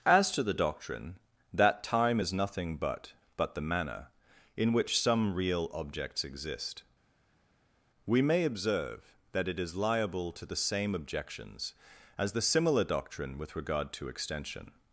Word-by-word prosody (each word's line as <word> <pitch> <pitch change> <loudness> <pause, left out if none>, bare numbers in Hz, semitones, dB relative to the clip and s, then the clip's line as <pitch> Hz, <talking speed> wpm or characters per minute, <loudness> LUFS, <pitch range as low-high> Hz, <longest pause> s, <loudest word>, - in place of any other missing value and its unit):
As 190 +1 +8
to 160 - +1
the - - 0
doctrine, 85 +4 -3 0.4
that 105 0 +6
time 115 +1 +3
is 100 - +1
nothing 95 -4 -2
but - - -4 0.2
but - - -1
the - - -5
manner, 80 0 -3 0.5
in 115 +1 +3
which 115 - +4
some 110 -4 +3
real 90 -2 0
objects 75 -3 -4
exist; 70 +3 -7 1.2
we 120 +5 +5
may 165 +5 +4
observe, 110 - -2 0.2
that 95 0 0
it 95 - -3
is 90 -2 -3
liable 100 -4 0
to - - -12
the - - -1
same 100 -1 +1
objections 80 -7 -6 0.4
as 100 0 -1
the 115 +1 -1
similar 160 +6 +5
doctrine 65 +1 -4
with 75 - -9
regard 75 -2 -3
to - - -7
extension. 75 -2 -6
100 Hz, 150 wpm, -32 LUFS, 85-115 Hz, 1.2 s, As